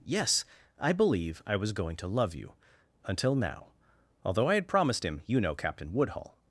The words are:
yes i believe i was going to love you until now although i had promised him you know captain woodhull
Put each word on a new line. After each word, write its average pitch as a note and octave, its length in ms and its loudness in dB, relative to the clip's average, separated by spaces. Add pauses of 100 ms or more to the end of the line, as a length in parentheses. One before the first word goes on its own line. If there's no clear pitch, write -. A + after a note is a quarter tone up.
yes - 400 0 (340)
i D#3 140 2
believe G#2 520 2
i G#2+ 100 0
was G#2 180 -2
going E2+ 240 -4
to F2+ 100 -8
love G#2 260 0
you B1 200 -12 (520)
until C3 300 0
now A2 320 -2 (560)
although A2 260 2
i G3+ 60 4
had G3+ 120 -2
promised D#3+ 380 2
him D#2 200 -4
you B2 140 2
know E2 160 2
captain D#2 380 -6
woodhull - 440 -2 (120)